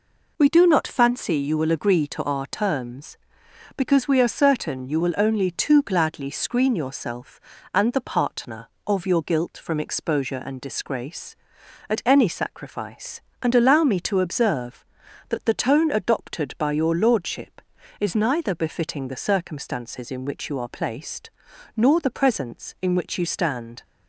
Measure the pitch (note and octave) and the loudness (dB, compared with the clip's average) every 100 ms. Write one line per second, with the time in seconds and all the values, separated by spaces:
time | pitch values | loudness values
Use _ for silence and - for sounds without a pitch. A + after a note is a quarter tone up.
0 | _ _ _ _ C#4+ E4+ F4 D#4 - - | _ _ _ _ 4 6 6 6 2 2
1 | A#3+ A#3+ - D3+ C#3+ D#3 D#3+ E3 G3+ F3+ | 2 2 -2 -2 0 0 0 2 2 2
2 | D3 - C#3+ C#3 C3+ - G#3 C#3+ A#2+ B2 | 2 -4 -2 -4 -6 -4 -2 -2 -4 -12
3 | - - _ _ _ - - - - C#4 | -16 -20 _ _ _ -20 -20 -6 2 2
4 | C4 C4 A#3+ - C#4+ C4+ - C3 B2+ D#3 | 4 4 2 4 4 4 -2 -6 -4 0
5 | F3 E3+ G#3+ A3 F#3 - - D4 - F#3 | 0 2 0 2 -2 -2 4 4 6 0
6 | D#3 - C#3 - - A#3+ C4 G#3 C3 - | 0 -2 -8 -6 -4 0 2 0 -2 -6
7 | C3 A#2+ B2 - - - - F#3+ G#3+ B3+ | -8 -8 -12 -20 -20 -20 -4 0 2 0
8 | - - C#3+ - - A2 A#2 _ - G3 | 0 0 0 -4 -12 -12 -14 _ -4 -2
9 | F#3 F3 - D#3+ E3+ - - D#3 D3+ - | 2 0 2 -2 -2 -8 -6 -4 -4 -6
10 | - D3 C3 C3 C3+ C3 C3+ - - C3 | -2 -2 -2 -6 -8 -10 -8 -10 -6 -6
11 | B2+ - - - _ _ - - - A3 | -6 -12 -18 -20 _ _ -20 -20 -6 -2
12 | A#3 C#4 G3 - - - - - G#2+ A2+ | 4 4 4 0 -8 -8 -12 -8 -10 -12
13 | - - _ _ B3 B3 A#3+ D4+ D4+ F#3 | -16 -16 _ _ 2 4 6 4 4 0
14 | - F#3+ F3+ - A3+ C#3 B2 - _ _ | 0 0 0 0 0 0 -6 -14 _ _
15 | - - _ - - A3 A#3+ D4 D#4+ G#3 | -20 -20 _ -4 -2 0 2 2 2 0
16 | - A#3+ - - C#3 - D3 D3 D#3+ E3 | 0 -2 -2 -6 -6 -2 -2 0 0 2
17 | A3 A3+ - - - - _ _ - - | 2 2 -2 -12 -14 -20 _ _ -20 -6
18 | G3+ G#3+ A3 D#4+ C4 F3 D#3+ - E3 D3 | -2 0 0 0 -2 -2 -4 -2 -6 -6
19 | C3 B2+ - G3 - D3 - C3 A#2 - | -8 -6 -2 -2 -2 -12 -6 -8 -8 -12
20 | B2 B2+ C3 - - C#3 A#2+ - D3 A2+ | -8 -6 -6 -8 -6 -6 -6 -6 -6 -6
21 | - - - _ _ - - - A#3+ E4 | -12 -16 -18 _ _ -20 -10 0 2 4
22 | B3+ - C4+ - B2 - - - F#3 F3+ | 0 2 0 0 -8 -10 -18 -6 0 0
23 | - - F3 - E3 B2 A#2 A#2 _ _ | -2 -4 -4 -2 -4 -4 -10 -16 _ _